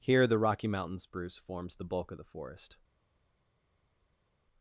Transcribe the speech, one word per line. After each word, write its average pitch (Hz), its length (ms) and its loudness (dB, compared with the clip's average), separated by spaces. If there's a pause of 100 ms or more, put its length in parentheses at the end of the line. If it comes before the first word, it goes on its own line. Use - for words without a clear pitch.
Here 131 220 6
the 113 140 4
Rocky 110 280 2
Mountain 95 300 -2
spruce 90 400 -10
forms 90 400 -10
the - 80 -10
bulk 90 260 -4
of 87 60 -10
the 78 80 -16
forest. - 540 -14 (1800)